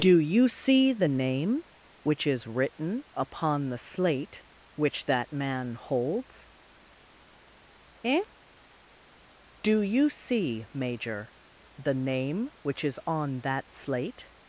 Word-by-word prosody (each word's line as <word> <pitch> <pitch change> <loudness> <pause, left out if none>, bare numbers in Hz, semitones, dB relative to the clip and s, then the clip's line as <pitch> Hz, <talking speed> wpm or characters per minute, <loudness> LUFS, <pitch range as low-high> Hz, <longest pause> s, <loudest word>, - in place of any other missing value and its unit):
Do 185 -1 +10
you 195 +12 +6
see 265 +2 +6
the 195 -8 +3
name 140 - +1 0.4
which 150 0 +2
is 125 -6 0
written 155 - -2
upon 145 +1 -1
the 125 - -4
slate 165 0 -1 0.3
which 150 -2 +1
that 125 -4 +1
man 130 -4 -3
holds?" 135 - -3 1.6
"Eh?" 270 +10 +3 1.4
"Do 215 0 +4
you 245 +9 +4
see, 175 - -2
major, 120 -5 -5 0.4
the 140 0 0
name 135 - -1
which 140 -2 -2
is 145 -4 -1
on 150 -6 -2
that 135 0 -3
slate?" 135 - -4
145 Hz, 110 wpm, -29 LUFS, 130-195 Hz, 1.6 s, Do